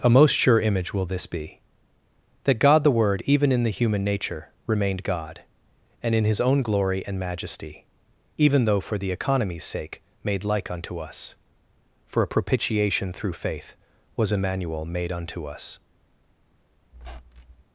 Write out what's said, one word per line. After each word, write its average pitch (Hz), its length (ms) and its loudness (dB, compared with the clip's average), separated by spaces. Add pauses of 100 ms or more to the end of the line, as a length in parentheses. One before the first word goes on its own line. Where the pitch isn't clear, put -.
A 127 60 6
most 135 260 8
sure 117 240 4
image 98 360 0
will 95 100 0
this 90 220 -4
be 78 340 -8 (840)
that 120 140 2
God 147 240 6
the 139 140 4
Word 101 300 2
even 139 240 2
in 123 100 2
the 117 80 2
human 107 340 0
nature 101 480 -4 (140)
remained 98 380 0
God 82 380 -6 (600)
and 113 140 0
in 110 100 2
His 107 160 2
own 131 220 2
Glory 98 420 0
and 98 140 -6
Majesty 90 640 -8 (500)
even 139 300 4
though 104 140 2
for 101 180 -4
the 98 140 -4
economy's 92 540 -2
sake - 360 -6 (220)
made 101 220 -2
like 104 260 -2
unto 87 280 -6
us; - 360 -8 (680)
for - 180 2
a 92 80 0
propitiation 104 800 0
through 92 220 -4
faith - 420 -6 (400)
was 104 160 0
Emmanuel 92 540 -2
made 87 260 -4
unto 87 320 -6
us. - 380 -10 (1900)